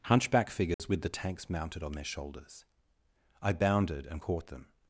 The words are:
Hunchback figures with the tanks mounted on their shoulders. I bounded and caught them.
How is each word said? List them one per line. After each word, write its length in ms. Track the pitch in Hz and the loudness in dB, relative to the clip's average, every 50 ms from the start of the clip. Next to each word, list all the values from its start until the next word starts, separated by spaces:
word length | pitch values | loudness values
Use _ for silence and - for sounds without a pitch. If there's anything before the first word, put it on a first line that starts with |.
| - | 4
Hunchback 440 | - 117 127 - - - 123 107 - | 6 4 4 6 6 4 4 4 2
figures 400 | - - 95 85 85 - - - | 0 -2 0 0 0 -2 0 -2
with 120 | 98 85 | -2 0
the 80 | - - | 0 -6
tanks 380 | - - - 95 92 - - | -6 -4 -6 -6 -6 -6 -6
mounted 360 | - 90 80 78 80 - 85 78 | -6 -4 -4 -4 -6 -6 -8 -6
on 80 | 73 | -6
their 120 | 73 73 69 | -6 -8 -8
shoulders. 640 | - - 78 71 73 69 73 71 - - - - _ _ _ _ _ _ _ _ _ _ _ _ _ _ _ | -8 -8 -8 -8 -10 -10 -14 -16 -18 -20 -20 -20 _ _ _ _ _ _ _ _ _ _ _ _ _ _ _
I 120 | - 101 95 | 0 0 2
bounded 540 | 80 98 98 101 101 101 82 78 69 67 | 4 4 6 6 4 4 2 0 -6 -8
and 160 | - 76 78 | -8 -10 -8
caught 300 | - - 90 82 - | -2 -2 -2 -2 -4
them. 240 | - 78 67 64 _ _ _ _ | -10 -14 -16 -16 _ _ _ _